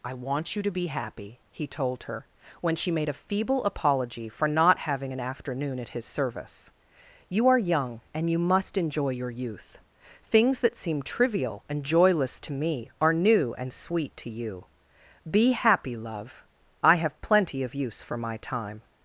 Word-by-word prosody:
"I 125 Hz, +1 st, -7 dB
want 140 Hz, +8 st, -2 dB
you 205 Hz, -, -3 dB
to 205 Hz, -, -1 dB
be 180 Hz, -1 st, -3 dB
happy," 115 Hz, -5 st, -8 dB
he 150 Hz, -, -6 dB
told 130 Hz, -4 st, -4 dB
her, -, -, -9 dB, 0.3 s
when 165 Hz, -2 st, 0 dB
she 170 Hz, -, +2 dB
made 155 Hz, -3 st, -1 dB
a 145 Hz, -1 st, -7 dB
feeble 225 Hz, +6 st, -1 dB
apology 130 Hz, -, -1 dB
for 155 Hz, +7 st, -1 dB
not 160 Hz, +4 st, +5 dB
having 135 Hz, -3 st, -4 dB
an 130 Hz, -, -7 dB
afternoon 130 Hz, +1 st, -5 dB
at 120 Hz, -2 st, -8 dB
his 120 Hz, -1 st, -4 dB
service. 130 Hz, -5 st, -1 dB, 0.6 s
"You 225 Hz, +7 st, +3 dB
are 255 Hz, 0 st, +6 dB
young, 145 Hz, -, -1 dB, 0.2 s
and 165 Hz, +2 st, -1 dB
you 165 Hz, 0 st, +1 dB
must 185 Hz, +3 st, +2 dB
enjoy 150 Hz, -5 st, -1 dB
your 125 Hz, -1 st, -4 dB
youth. 120 Hz, -4 st, -9 dB, 0.4 s
Things 245 Hz, +4 st, +4 dB
that 235 Hz, -, +2 dB
seem 155 Hz, -5 st, 0 dB
trivial 225 Hz, -, 0 dB
and 145 Hz, 0 st, -5 dB
joyless 165 Hz, -2 st, +4 dB
to 145 Hz, -, -2 dB
me 140 Hz, -4 st, -4 dB
are 160 Hz, +1 st, +5 dB
new 170 Hz, -, +3 dB
and 125 Hz, 0 st, -4 dB
sweet 165 Hz, -3 st, +2 dB
to -, -, -3 dB
you. 110 Hz, -5 st, -8 dB, 0.6 s
Be 225 Hz, +8 st, +5 dB
happy, 220 Hz, -, +2 dB
love. 110 Hz, -2 st, -11 dB, 0.4 s
I 170 Hz, -, +8 dB
have 160 Hz, -2 st, -4 dB
plenty 190 Hz, -11 st, +2 dB
of 125 Hz, -, -6 dB
use 135 Hz, -6 st, +1 dB
for 120 Hz, -, -6 dB
my 115 Hz, -1 st, -5 dB
time." 110 Hz, -2 st, -6 dB
145 Hz, 180 wpm, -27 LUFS, 125-175 Hz, 0.6 s, I